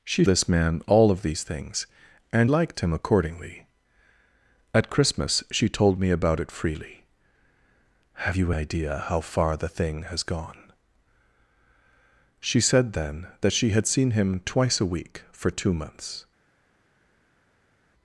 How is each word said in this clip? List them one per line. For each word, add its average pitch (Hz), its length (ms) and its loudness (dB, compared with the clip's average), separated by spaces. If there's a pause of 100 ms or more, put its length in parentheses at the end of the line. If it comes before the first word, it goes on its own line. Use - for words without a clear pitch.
She - 220 0
this 92 220 2
man 82 380 2
all 110 240 6
of 92 120 0
these 78 220 -4
things, - 420 -10 (460)
and 117 180 4
liked 156 340 0
him 85 140 0
accordingly. 82 720 -2 (1040)
At 113 160 2
Christmas - 640 0
she - 180 2
told 98 300 4
me 92 100 2
about 85 300 2
it 80 120 -6
freely." - 540 -8 (1080)
"Have 87 240 -4
you 87 180 2
idea 76 560 -4
how 85 120 0
far 80 360 0
the 82 120 -4
thing 78 360 -4
has 80 200 -8
gone?" - 480 -10 (1700)
"She - 200 0
said 127 320 2
then 78 360 -6 (120)
that 101 120 2
she 120 180 0
had 104 180 2
seen 131 220 2
him 98 300 0
twice 127 400 -2
a 104 60 2
week 85 360 -6 (100)
for - 180 -2
two 92 240 -2
months. - 520 -10 (1800)